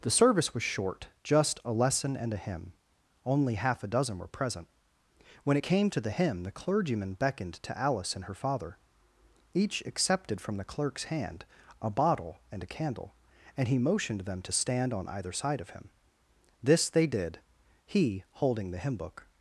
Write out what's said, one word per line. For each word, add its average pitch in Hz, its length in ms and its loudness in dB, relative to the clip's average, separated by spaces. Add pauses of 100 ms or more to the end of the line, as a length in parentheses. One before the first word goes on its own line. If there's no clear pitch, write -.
The 123 100 0
service 226 440 6
was 120 80 -2
short, - 440 -4 (160)
just 151 400 4
a 120 80 -4
lesson 131 460 2
and 117 160 -4
a 98 100 -6
hymn. 90 300 -8 (500)
Only 131 320 2
half 120 280 0
a 123 40 -6
dozen 117 300 0
were 87 220 -12
present. 90 280 -4 (760)
When 143 140 4
it 143 140 0
came 196 220 4
to - 80 -2
the 104 160 -4
hymn 98 300 0
the 92 80 -6
clergyman 120 640 -2
beckoned 104 480 -2
to - 140 -6
Alice 120 380 0
and 95 100 -8
her 98 100 -8
father. 110 420 -4 (800)
Each 196 320 2
accepted - 520 0
from 104 180 -6
the 101 80 -6
clerk's - 400 -4
hand 127 400 -6 (360)
a 110 80 -2
bottle 107 480 0 (140)
and 98 100 -8
a - 120 -10
candle, - 400 -6 (420)
and 127 140 0
he 131 100 4
motioned 123 420 0
them 92 220 -6
to - 80 -8
stand 127 420 0
on 95 140 -4
either 92 240 -6
side 143 300 -4
of - 100 -12
him. - 180 -18 (720)
This 151 260 6
they 165 180 4
did, 92 320 -2 (480)
he 113 360 2 (100)
holding 110 360 0
the 87 80 -6
hymn 117 200 -4
book. 85 300 -10 (140)